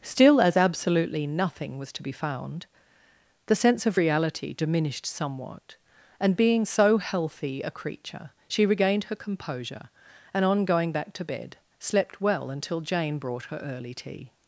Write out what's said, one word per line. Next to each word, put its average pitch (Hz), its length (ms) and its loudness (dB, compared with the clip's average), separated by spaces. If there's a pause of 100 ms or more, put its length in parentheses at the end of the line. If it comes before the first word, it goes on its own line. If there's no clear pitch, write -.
Still 269 380 8
as 180 160 4
absolutely 170 680 0
nothing 147 500 -4
was 135 140 -10
to - 100 -12
be 139 100 -8
found, 139 540 -8 (800)
the 220 100 4
sense 240 300 2
of 202 140 2
reality 156 560 0
diminished 156 520 -2
somewhat, - 720 -8 (460)
and 196 160 4
being 226 280 4
so 214 340 4
healthy 156 640 -4
a - 80 -4
creature, - 600 -12 (160)
she - 180 2
regained 202 400 2
her 214 120 -8
composure, 127 720 -8 (440)
and 190 120 2
on 202 180 4
going 170 300 2
back 156 220 -6
to 175 100 -8
bed 127 320 -8 (220)
slept - 420 -2
well 170 280 0
until 143 300 -6
Jane 156 400 -2
brought 123 260 -6
her 156 140 -10
early 123 340 -10
tea. 120 380 -14 (160)